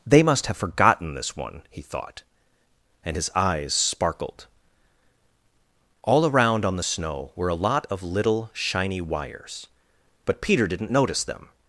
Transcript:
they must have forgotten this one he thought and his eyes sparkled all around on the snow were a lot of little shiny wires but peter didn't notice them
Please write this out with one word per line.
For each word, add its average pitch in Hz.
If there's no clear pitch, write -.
they 143
must 151
have 107
forgotten 90
this -
one 60
he -
thought -
and 82
his 85
eyes 85
sparkled -
all 143
around 117
on 95
the 87
snow 71
were 90
a 87
lot 110
of 95
little 107
shiny 92
wires 78
but -
peter 139
didn't 92
notice 123
them -